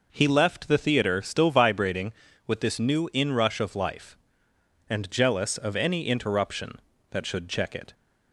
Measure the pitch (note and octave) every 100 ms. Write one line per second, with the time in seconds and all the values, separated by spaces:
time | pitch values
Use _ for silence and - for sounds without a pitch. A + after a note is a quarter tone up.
0 | _ - D3 C#3+ E3+ - - D3 - D3
1 | G2+ F#2 - - E3 C3+ A#2 G2+ G2 F#2
2 | G2 - - _ - A2 A#2 - A#2 D3+
3 | E3 C3 C#3+ B2 A2 - G#2 G2+ F2+ -
4 | - - _ _ _ _ _ _ _ G#2+
5 | F#2+ - B2+ F#2+ G2+ - A2 G2 D#3 F3
6 | C#3 B2 G#2+ G2+ G2 - F2+ - _ _
7 | _ F#2+ - F#2+ F2 - F#2+ - - _
8 | _ _ _